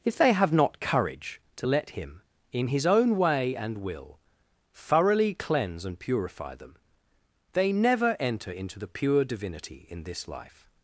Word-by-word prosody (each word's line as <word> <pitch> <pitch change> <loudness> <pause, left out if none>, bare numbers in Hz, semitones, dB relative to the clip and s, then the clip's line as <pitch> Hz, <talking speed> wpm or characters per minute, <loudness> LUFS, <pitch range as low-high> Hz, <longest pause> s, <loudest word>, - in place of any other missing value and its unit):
If 230 - -1
they 250 - +7
have 195 -4 +3
not 155 -3 +3
courage - - -2 0.2
to 125 - -4
let 140 +4 0
Him, 75 +8 -12 0.3
in 125 0 -2
His 140 +4 0
own 220 +3 +5
way 140 -8 +2
and 110 -1 -6
will, 95 -2 -10 0.6
thoroughly 205 +6 +3
cleanse 100 - -3
and 90 -1 -8
purify 90 - -5
them, - - -20 0.8
they 190 +2 +2
never 235 +1 +3
enter 115 -7 -3
into 95 +2 -9
the 105 -2 -10
pure 140 +7 +1
divinity 105 -10 -9
in 85 -1 -12
this 85 0 -9
life. - - -14
130 Hz, 160 wpm, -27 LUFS, -, 0.8 s, they